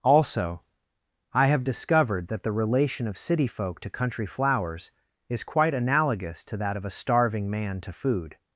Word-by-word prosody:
Also, 125 - +4 0.7
I 135 - +5
have 145 -2 +3
discovered 125 - +2
that 110 -1 -5
the 110 - -1
relation 120 +4 +1
of 100 -3 -7
city 165 -6 +2
folk 95 -6 -6
to - - -8
country 120 -3 -3
flowers 100 -9 -1 0.4
is 120 -1 -1
quite 155 0 +2
analogous 125 - +1
to 105 - -7
that 100 -1 -2
of 100 0 -7
a - - -4
starving 110 -1 +1
man 100 -3 -4
to 90 - -9
food. 90 - -3
115 Hz, 170 wpm, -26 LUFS, 100-135 Hz, 0.7 s, I